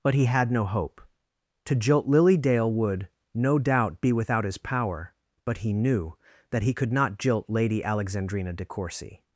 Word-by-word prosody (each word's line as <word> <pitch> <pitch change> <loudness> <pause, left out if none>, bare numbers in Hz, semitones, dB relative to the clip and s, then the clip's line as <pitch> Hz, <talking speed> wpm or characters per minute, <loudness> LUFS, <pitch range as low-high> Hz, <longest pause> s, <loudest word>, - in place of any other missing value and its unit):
But 140 - +3
he 135 -1 +4
had 125 0 +2
no 115 -4 +1
hope. 105 +1 -4 0.6
To 140 - 0
jilt 140 +5 +3
Lily 165 +7 +7
Dale 120 -6 +2
would, 100 -4 -1 0.3
no 135 +6 +2
doubt, 130 -5 +1
be 130 - +3
without 115 -1 0
his 95 0 -5
power, 100 -9 -4 0.3
but - - -3
he 110 +1 -3
knew 105 -7 0 0.3
that 120 -3 -2
he 130 - +2
could 125 -1 -2
not 135 -6 +1
jilt 120 -2 0
Lady 110 -1 0
Alexandrina 100 -3 -3
De 90 +2 -9
Courcy. - - -9
115 Hz, 180 wpm, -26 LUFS, 100-130 Hz, 0.6 s, Lily